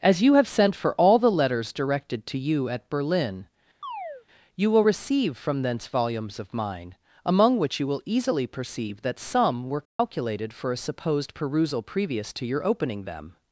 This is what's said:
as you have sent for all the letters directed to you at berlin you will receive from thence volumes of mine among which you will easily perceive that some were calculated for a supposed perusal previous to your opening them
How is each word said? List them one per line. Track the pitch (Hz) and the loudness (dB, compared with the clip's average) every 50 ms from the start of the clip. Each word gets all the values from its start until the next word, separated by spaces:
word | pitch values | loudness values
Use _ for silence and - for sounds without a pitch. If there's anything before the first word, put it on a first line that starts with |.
| - | 4
as | 185 190 170 | 4 4 6
you | 220 269 285 | 6 6 8
have | 277 254 | 6 4
sent | - - - 202 202 - | 4 4 4 4 4 2
for | - - 147 - | 2 -2 0 4
all | - 170 190 220 233 | 6 6 8 8 8
the | 233 240 | 6 4
letters | 202 160 143 127 127 117 117 - | 4 4 2 2 2 -2 -2 -4
directed | - - 139 135 139 135 _ - 127 110 - | -4 -4 0 0 0 -2 _ -4 -6 -6 -6
to | - - 135 | -6 -6 -4
you | 131 147 156 147 131 117 | 0 0 0 0 0 -2
at | 123 123 _ _ | -4 -6 _ _
berlin | 151 143 143 147 180 180 147 107 95 92 92 _ _ _ _ _ _ _ - 1047 960 831 740 640 571 508 _ _ _ _ _ _ _ | -4 -4 -2 0 0 0 0 -2 -4 -8 -12 _ _ _ _ _ _ _ -12 -12 -10 -10 -10 -12 -12 -16 _ _ _ _ _ _ _
you | - 196 220 | -2 0 4
will | 214 220 | 4 6
receive | 208 214 196 - - - 277 277 254 160 123 | 4 4 2 0 -2 -2 0 0 0 0 -4
from | - - 156 143 139 | -4 -4 -4 -2 0
thence | 127 123 120 113 - - | 0 -2 -2 -4 -6 -4
volumes | - 127 117 120 117 110 110 104 - - | -2 0 0 0 -2 -4 -6 -8 -10 -12
of | 107 - | -12 -8
mine | - 117 107 104 95 87 87 87 - _ _ _ _ _ _ | -6 -6 -4 -4 -6 -10 -12 -16 -20 _ _ _ _ _ _
among | - 185 190 214 240 262 226 | 0 4 4 4 4 4 2
which | 165 131 - - | 0 -2 -2 -4
you | 143 135 | -4 -4
will | 143 - _ | -4 -6 _
easily | 175 214 254 240 262 247 143 127 | -2 -2 -2 0 0 -2 -2 -2
perceive | 113 - 135 123 - - - 117 104 101 104 | -4 -6 -10 -10 -8 -6 -6 -6 -6 -8 -6
that | - 127 123 - | -6 -6 -6 -6
some | - - - 254 233 175 123 120 123 127 | -10 -2 0 2 2 2 0 -2 -6 -6
were | 139 151 | -6 -6
calculated | _ _ _ - 240 - - 165 123 113 107 101 110 110 - | _ _ _ -4 -4 -2 -2 -4 -4 -2 -4 -4 -6 -8 -8
for | - - 131 | -6 -4 -4
a | 123 | -4
supposed | 123 - - 139 - - 165 151 147 139 - _ | -4 -6 -8 -8 -4 -2 -2 0 0 -2 -6 _
perusal | - 156 139 139 156 160 147 139 120 | -6 -6 -2 0 0 0 0 -2 -6
previous | 110 - - 196 202 175 131 107 104 - - | -6 -4 -4 -4 -2 -2 -2 -4 -6 -6 -8
to | - 131 | -8 -6
your | 117 131 143 - | -4 -4 -2 0
opening | 185 233 - 156 131 104 101 95 | -2 0 0 -2 -4 -4 -6 -8
them | 92 82 78 76 85 - _ _ _ | -10 -10 -12 -14 -16 -20 _ _ _